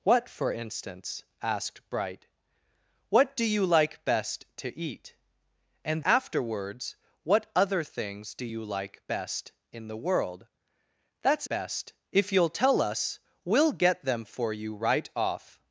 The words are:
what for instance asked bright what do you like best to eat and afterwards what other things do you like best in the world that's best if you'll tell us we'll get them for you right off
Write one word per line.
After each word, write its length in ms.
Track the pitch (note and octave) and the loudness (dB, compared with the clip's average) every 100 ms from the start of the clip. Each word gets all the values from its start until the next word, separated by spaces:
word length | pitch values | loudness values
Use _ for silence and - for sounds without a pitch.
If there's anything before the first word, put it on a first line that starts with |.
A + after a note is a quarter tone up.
what 240 | F3+ A#3+ A#3+ | 4 4 2
for 240 | - C3 | -4 -2
instance 720 | A2+ A2+ - G#2 F#2 - - _ _ | -2 -6 -8 -10 -12 -12 -12 _ _
asked 440 | A2+ G#2+ - - _ | -4 -4 -6 -12 _
bright 340 | A#2+ F#2+ F#2 _ _ _ _ _ _ _ _ _ | -4 -4 -8 _ _ _ _ _ _ _ _ _
what 260 | G#3+ C4+ | 4 4
do 100 | - | 0
you 220 | A3+ G#3 F#3 | 0 2 6
like 360 | E3 D#3 - | 6 4 -2
best 440 | - A2+ G#2 - - - | 0 0 0 -12 -14 -10
to 180 | B2+ | -10
eat 400 | - E3 G2+ - _ _ _ _ _ _ _ | -6 -8 -8 -16 _ _ _ _ _ _ _
and 160 | - D#3+ | -6 -2
afterwards 920 | D#3 A#3+ - D3+ A#2 G#2+ G2 A#2+ - - _ _ | 2 0 2 -2 -2 -4 -6 -8 -12 -14 _ _
what 240 | D3 G#3+ - | 2 2 2
other 280 | F3 F#3+ F#3 | 0 2 0
things 500 | D3+ - G#2 G2+ G#2 | -2 -6 -6 -8 -12
do 140 | - | -10
you 180 | A#2+ A2+ | -6 -6
like 400 | G#2+ G2 G2 - - | -4 -4 -4 -10 -6
best 420 | G#2+ F#2 - - _ _ | -6 -4 -8 -10 _ _
in 160 | A#2 A2 | -14 -10
the 80 | A2 | -6
world 500 | D3 F3+ G2 F#2 A#2+ _ _ _ _ _ _ _ | 0 0 0 -8 -18 _ _ _ _ _ _ _
that's 260 | C4 D4+ - | 0 0 -2
best 420 | A2 F#2 - - _ _ | -4 -4 -8 -10 _ _
if 200 | F#3+ G3 | 0 2
you'll 180 | F#3+ E3+ | 2 2
tell 320 | - C4+ A3+ | 2 2 4
us 360 | G#2+ A2 - - _ _ | 0 -2 -6 -10 _ _
we'll 280 | F3 A#3 D#4+ | 0 2 2
get 340 | E3 F3+ F3+ C3+ | 4 2 2 -2
them 200 | A#2+ A2 | -2 -4
for 280 | - A2+ | -4 -2
you 220 | G#2+ G#2+ G#2 | -2 -6 -2
right 340 | A2 C3+ D#3 B2 | 0 0 -2 -2
off 440 | G#2 F2+ - _ _ | -2 -2 -10 _ _